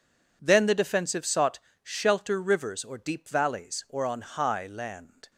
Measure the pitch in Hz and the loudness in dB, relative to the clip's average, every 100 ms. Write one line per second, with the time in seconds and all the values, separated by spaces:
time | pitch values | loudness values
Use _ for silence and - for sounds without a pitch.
0 | _ _ _ _ 143 202 208 202 196 196 | _ _ _ _ 6 6 6 2 2 0
1 | 175 170 - - 139 - _ _ - - | 0 -4 -2 2 2 0 _ _ -12 0
2 | 214 202 - 196 185 196 123 95 - 127 | 2 2 0 -2 2 0 0 -8 -10 -8
3 | 147 160 - 143 147 113 87 - - 135 | -6 -8 -2 0 0 -2 -8 -12 -8 -4
4 | 131 120 110 - 139 104 95 104 117 92 | -2 -4 -8 -2 0 0 -4 -10 -10 -10
5 | 82 _ - | -18 _ -20